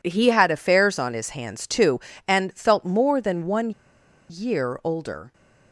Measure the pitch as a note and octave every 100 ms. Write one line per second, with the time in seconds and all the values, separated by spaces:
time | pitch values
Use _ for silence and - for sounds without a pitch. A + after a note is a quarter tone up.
0 | F3 F3+ A#3+ A3+ F3+ D3+ - F#3 G3+ F#3+
1 | B2 A#2 A2 C#3 A#2 G#2+ - - F#3 B2
2 | - - - F#3+ F#3 - - G#3 F#3 G3
3 | C#4 C#4 G#3+ F3 E3+ G#3+ A#3 G#3 _ _
4 | _ _ _ E3+ A#3 F3+ B2 C3 E3 E3
5 | D3+ D2+ G#2 _ _ _ _